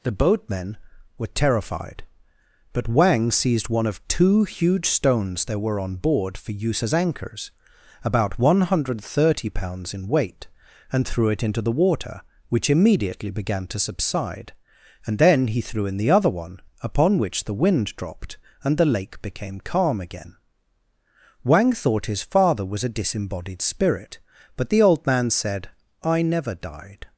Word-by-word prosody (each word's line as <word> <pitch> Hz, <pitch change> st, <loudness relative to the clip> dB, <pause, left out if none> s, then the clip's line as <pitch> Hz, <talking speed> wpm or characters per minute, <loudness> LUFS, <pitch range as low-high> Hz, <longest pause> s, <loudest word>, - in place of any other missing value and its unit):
The 125 Hz, -, -2 dB
boatmen 105 Hz, -, -1 dB, 0.4 s
were -, -, -5 dB
terrified, -, -, -1 dB, 0.7 s
but 120 Hz, -1 st, -4 dB
Wang 120 Hz, -3 st, +4 dB
seized 120 Hz, -1 st, +1 dB
one 115 Hz, -1 st, 0 dB
of 105 Hz, -4 st, -5 dB
two 195 Hz, +5 st, +4 dB
huge 180 Hz, -1 st, 0 dB
stones 105 Hz, -10 st, +1 dB
there 105 Hz, -2 st, -4 dB
were 105 Hz, -1 st, -2 dB
on 95 Hz, -1 st, -6 dB
board 95 Hz, -6 st, -1 dB
for 110 Hz, -, -9 dB
use 110 Hz, +3 st, -3 dB
as 115 Hz, -, -1 dB
anchors, 170 Hz, -2 st, -3 dB, 0.5 s
about 115 Hz, -2 st, 0 dB
one 150 Hz, +10 st, +5 dB
hundred 145 Hz, -, -1 dB
thirty 150 Hz, -4 st, +1 dB
pounds 90 Hz, -2 st, -8 dB
in 95 Hz, -1 st, -9 dB
weight, 135 Hz, -, -1 dB, 0.5 s
and 130 Hz, -1 st, +1 dB
threw 115 Hz, -2 st, 0 dB
it 105 Hz, +2 st, -2 dB
into 110 Hz, 0 st, -1 dB
the 115 Hz, +3 st, -2 dB
water, 175 Hz, -2 st, 0 dB, 0.3 s
which 120 Hz, +4 st, 0 dB
immediately 145 Hz, -, +3 dB
began 95 Hz, -2 st, -5 dB
to 105 Hz, -, -7 dB
subside; 100 Hz, -, -2 dB, 0.5 s
and 105 Hz, -1 st, -4 dB
then 130 Hz, -9 st, +6 dB
he 120 Hz, +2 st, -1 dB
threw 110 Hz, -2 st, -5 dB
in 95 Hz, 0 st, -5 dB
the 110 Hz, +9 st, +1 dB
other 200 Hz, 0 st, +6 dB
one, 90 Hz, +1 st, -9 dB, 0.2 s
upon 175 Hz, +6 st, +2 dB
which -, -, -2 dB
the 105 Hz, -2 st, -6 dB
wind 165 Hz, -, +3 dB
dropped, -, -, -11 dB, 0.3 s
and 145 Hz, +2 st, +1 dB
the 165 Hz, -5 st, +4 dB
lake 95 Hz, -3 st, -6 dB
became 100 Hz, -1 st, -10 dB
calm 165 Hz, -, 0 dB
again. 90 Hz, -2 st, -13 dB, 1.1 s
Wang 190 Hz, -, +5 dB
thought 110 Hz, -, -1 dB
his 105 Hz, -3 st, -3 dB
father 180 Hz, -, +3 dB
was 105 Hz, +5 st, -5 dB
a 120 Hz, -3 st, -4 dB
disembodied 95 Hz, -3 st, -5 dB
spirit, -, -, -1 dB, 0.4 s
but 125 Hz, -, -4 dB
the 215 Hz, +1 st, +4 dB
old 180 Hz, -8 st, +5 dB
man 125 Hz, -3 st, +2 dB
said, 100 Hz, -4 st, -1 dB, 0.3 s
"I 165 Hz, +1 st, +1 dB
never 165 Hz, -, -1 dB
died. 90 Hz, +5 st, -14 dB
115 Hz, 160 wpm, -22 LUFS, 100-160 Hz, 1.1 s, then